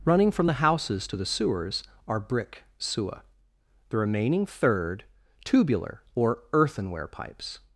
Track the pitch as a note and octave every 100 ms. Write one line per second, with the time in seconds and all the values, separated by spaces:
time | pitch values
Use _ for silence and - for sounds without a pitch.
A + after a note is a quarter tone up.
0 | D#3+ F3+ G#3 G3+ E3+ B2+ D3 D#3+ - G2
1 | - G2 F#2 - G#3 F2+ E2+ - - -
2 | - A2 G#2 B2 G2+ - _ _ - -
3 | F#2+ - - _ _ _ _ _ _ A2+
4 | G#2 G#2 A2+ F3 G3+ - C3+ G2 E2 G2
5 | - _ _ _ - C4 E3+ G2+ - -
6 | _ - A#2 A#2+ _ D#3 D3+ - F#2+ E2+
7 | C#2+ - - - - - _